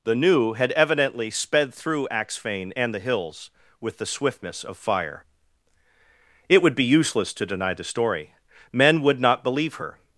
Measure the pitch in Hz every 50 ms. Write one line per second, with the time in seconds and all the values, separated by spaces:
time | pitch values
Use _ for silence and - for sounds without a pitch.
0 | _ 113 113 123 151 185 180 143 113 113 110 110 127 127 - 156 156 151 160 147
1 | 139 135 - 120 113 110 - - - _ - 151 147 131 - - - 160 160 147
2 | 135 - 117 110 107 - - - - 113 101 95 92 95 - 127 123 117 107 101
3 | 101 127 123 101 85 80 76 - - - _ _ _ _ _ _ 110 113 - _
4 | 110 - - - 139 135 120 _ - 87 - - - - 92 - - 113 101 92
5 | 85 73 71 - _ _ _ _ _ _ _ _ _ _ _ _ _ _ _ _
6 | _ _ _ _ _ _ _ _ _ _ 180 190 175 160 127 139 127 120 139 160
7 | 151 - - 117 95 - - - 107 95 101 92 95 92 90 85 85 - - 120
8 | 117 113 95 78 76 _ _ _ _ _ _ _ - _ - 123 135 151 160 160
9 | 139 143 135 127 127 120 123 - - 127 127 143 156 156 - - - 76 - _
10 | _ _ _